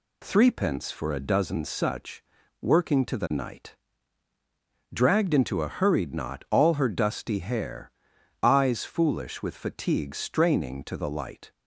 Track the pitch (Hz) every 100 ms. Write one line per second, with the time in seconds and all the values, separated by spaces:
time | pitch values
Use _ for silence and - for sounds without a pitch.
0 | _ _ - 196 247 - 90 67 - -
1 | 78 71 67 98 95 87 73 - 156 64
2 | - - _ _ _ _ - 160 170 139
3 | 127 117 87 73 53 - - _ _ _
4 | _ _ _ _ _ _ _ _ _ 98
5 | 127 202 196 147 120 92 76 - 196 147
6 | 82 76 62 67 - 110 160 147 127 87
7 | 107 - - 101 87 120 69 57 - _
8 | _ _ _ _ 117 139 135 117 - -
9 | 165 80 65 - 95 - 92 - - 135
10 | 71 - - - 170 123 67 67 - 80
11 | 76 73 62 - - _